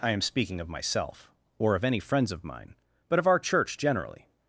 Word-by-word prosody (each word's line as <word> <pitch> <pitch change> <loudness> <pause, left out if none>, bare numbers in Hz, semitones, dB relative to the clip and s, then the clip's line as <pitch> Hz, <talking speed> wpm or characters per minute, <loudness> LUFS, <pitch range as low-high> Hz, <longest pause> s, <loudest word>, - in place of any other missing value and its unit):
I 115 - +2
am 105 -3 0
speaking 95 -4 -1
of 85 - -9
myself, 85 - -4 0.3
or 110 -2 +3
of 95 - -3
any 130 -3 +2
friends 130 -1 0
of 85 -3 -10
mine; 70 -7 -14 0.3
but 170 - +3
of 180 - 0
our 185 -1 +8
Church - - 0
generally. - - -3
110 Hz, 215 wpm, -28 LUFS, 90-130 Hz, 0.3 s, our